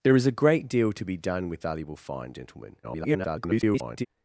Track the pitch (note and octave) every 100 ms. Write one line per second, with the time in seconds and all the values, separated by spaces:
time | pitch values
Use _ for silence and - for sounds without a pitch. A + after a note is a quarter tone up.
0 | C3 C3 B2+ A#2 D3+ D#3+ C3+ B2 A2 G2+
1 | F#2+ F#2 F#2 F2+ F2+ E2 E2 D#2+ D2+ D2
2 | - C2+ B1+ C2 B1+ B1 G#1 G1+ A1 D2+
3 | E2 D3 F#2+ D#2 E2+ A2+ G#2+ G2+ A#1+ A#1
4 | B2+ _